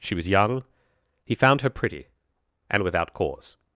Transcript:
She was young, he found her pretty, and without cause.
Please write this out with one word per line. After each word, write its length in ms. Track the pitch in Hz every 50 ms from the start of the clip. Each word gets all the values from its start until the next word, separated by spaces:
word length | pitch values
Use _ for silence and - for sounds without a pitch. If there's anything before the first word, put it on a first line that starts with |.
She 140 | - - 107
was 120 | 85 82
young, 360 | 90 98 98 104 110 127 131 - _ _ _ _ _ _ _ _ _ _ _ _
he 120 | - 117
found 260 | - - 131 139 135
her 80 | 139 131
pretty, 380 | - - - - - 73 - _ _ _ _ _ _ _ _ _ _ _ _ _
and 140 | - 104 95
without 300 | 90 87 85 82 - _
cause. 420 | - 92 71 71 - - - - _ _ _ _